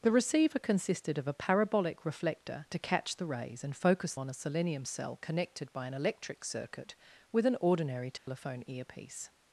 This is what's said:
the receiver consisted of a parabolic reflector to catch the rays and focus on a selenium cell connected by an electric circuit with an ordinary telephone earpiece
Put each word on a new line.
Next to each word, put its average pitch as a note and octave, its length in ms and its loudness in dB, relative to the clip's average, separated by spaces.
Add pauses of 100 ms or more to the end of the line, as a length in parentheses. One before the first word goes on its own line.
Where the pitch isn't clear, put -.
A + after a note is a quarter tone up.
the A3+ 80 6
receiver D4+ 460 4
consisted F3 600 0
of C3 80 -2
a C#3+ 60 -2
parabolic G3 720 2
reflector D3+ 680 -4
to E3 80 -4
catch - 380 0
the F3+ 100 -6
rays A#2+ 360 -6
and C#3+ 120 -6
focus - 420 4
on C3+ 100 -6
a B2+ 60 -8
selenium D3+ 500 -2
cell B2+ 380 -6
connected E3 500 -4
by B2+ 140 -6
an C3 80 -8
electric - 500 -4
circuit - 500 -8 (380)
with A3+ 140 4
an B3+ 140 4
ordinary C#3+ 500 2
telephone B2+ 560 -8
earpiece - 640 -12 (220)